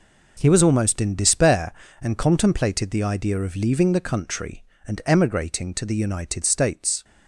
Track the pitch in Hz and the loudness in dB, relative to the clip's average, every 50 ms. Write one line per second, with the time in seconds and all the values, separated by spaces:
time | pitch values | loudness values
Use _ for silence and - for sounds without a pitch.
0 | _ _ _ _ _ _ _ - - 143 175 185 165 170 139 123 113 110 - - | _ _ _ _ _ _ _ 0 4 4 6 6 6 4 4 4 2 0 -2 -2
1 | 110 101 98 95 101 - - - 196 160 127 87 82 82 - - - - - _ | -2 -4 -2 0 0 0 2 4 4 4 4 2 -2 -10 -12 -18 -20 -20 -20 _
2 | - 117 110 - - 151 170 - - 208 170 - 127 107 98 - 113 92 - 107 | -6 -6 -4 0 2 2 2 4 2 2 2 2 0 -2 -2 -2 -6 -4 -2 -2
3 | 104 104 101 95 104 104 101 95 98 92 87 98 104 113 131 139 180 180 180 180 | -2 -2 -2 -2 -2 -2 -2 -2 -4 -4 -4 -2 -2 0 2 2 2 2 2 0
4 | - - 127 107 82 - - - - - - - - _ _ _ - - 107 - | -2 -2 -4 -4 -4 -6 -10 -10 -10 -12 -14 -16 -20 _ _ _ -10 -10 -8 -6
5 | - - 156 180 180 117 101 90 78 78 - - 90 90 90 - 110 107 110 107 | 0 2 4 4 4 2 0 -4 -4 -4 -6 -8 -8 -8 -8 -8 -6 -4 -2 -2
6 | 107 101 98 90 85 - - 95 - - - - 139 110 78 _ - - - - | -2 -2 -4 -6 -6 -8 -8 -6 -2 -4 0 0 0 -2 -2 _ -6 -6 -6 -6
7 | - _ _ _ _ | -10 _ _ _ _